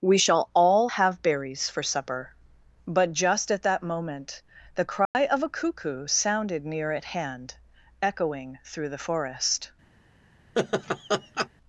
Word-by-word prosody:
We 190 +1 +7
shall 165 -4 +5
all 195 +7 +7
have 185 -6 +2
berries 140 -1 0
for - - -4
supper." 130 - -3 0.5
But 180 -1 +2
just 185 +7 +2
at 205 -2 0
that 190 -2 +2
moment 165 -5 -7 0.3
the 180 -2 +1
cry 245 +10 +1
of 275 +1 +1
a 320 - -1
cuckoo 150 - -5
sounded 200 -1 +1
near 155 0 -3
at 150 - -4
hand, 130 -7 -7 0.5
echoing 150 -9 -2
through 150 -3 -7
the 145 - -9
forest. 155 -6 -1
165 Hz, 130 wpm, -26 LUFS, 145-195 Hz, 0.5 s, We